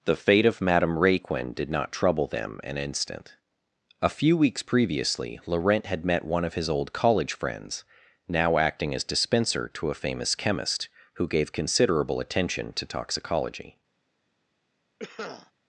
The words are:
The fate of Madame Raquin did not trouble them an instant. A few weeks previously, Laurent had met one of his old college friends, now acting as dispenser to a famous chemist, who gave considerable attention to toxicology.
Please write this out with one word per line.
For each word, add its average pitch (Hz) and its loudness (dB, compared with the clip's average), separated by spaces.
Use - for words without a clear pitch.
The 82 4
fate 107 6
of 110 2
Madame 87 4
Raquin 80 2
did 71 -4
not 76 -4
trouble 78 2
them 53 -8
an 71 -8
instant. 71 -8
A 92 2
few 160 2
weeks 151 2
previously, 65 0
Laurent 90 2
had 87 -4
met 87 0
one 85 0
of 82 -4
his 80 -2
old 71 -2
college 101 2
friends, 52 -8
now 82 2
acting 76 0
as - -4
dispenser 71 -2
to 76 -4
a 69 -4
famous 65 -4
chemist, - -4
who 87 -2
gave 76 0
considerable 78 0
attention 65 -2
to - -6
toxicology. - -6